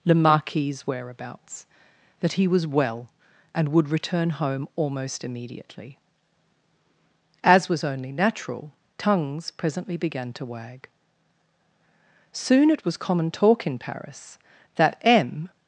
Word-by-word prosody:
le 170 Hz, -1 st, +6 dB
Marquis's 155 Hz, -3 st, +2 dB
whereabouts, 125 Hz, -2 st, -9 dB, 0.5 s
that 170 Hz, -, -1 dB
he 190 Hz, 0 st, +2 dB
was 180 Hz, -2 st, +2 dB
well 125 Hz, -5 st, -1 dB, 0.4 s
and 160 Hz, -3 st, 0 dB
would 160 Hz, -1 st, +3 dB
return 165 Hz, +2 st, -1 dB
home 140 Hz, -2 st, -4 dB
almost 140 Hz, -4 st, -4 dB
immediately. 120 Hz, 0 st, -12 dB, 1.5 s
As 180 Hz, +1 st, +7 dB
was 170 Hz, -3 st, -1 dB
only 135 Hz, -3 st, -5 dB
natural, 185 Hz, -5 st, -2 dB, 0.2 s
tongues 165 Hz, -6 st, -1 dB
presently 175 Hz, +2 st, -5 dB
began 135 Hz, -8 st, -5 dB
to 135 Hz, -, -10 dB
wag. 120 Hz, +2 st, -13 dB, 1.4 s
Soon 275 Hz, +4 st, +5 dB
it 310 Hz, -, 0 dB
was 170 Hz, -1 st, -2 dB
common 170 Hz, -3 st, -1 dB
talk 225 Hz, +6 st, +4 dB
in 135 Hz, -7 st, -4 dB
Paris -, -, -13 dB, 0.4 s
that -, -, +3 dB
M. 205 Hz, -7 st, +3 dB
155 Hz, 120 wpm, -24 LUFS, 135-175 Hz, 1.5 s, As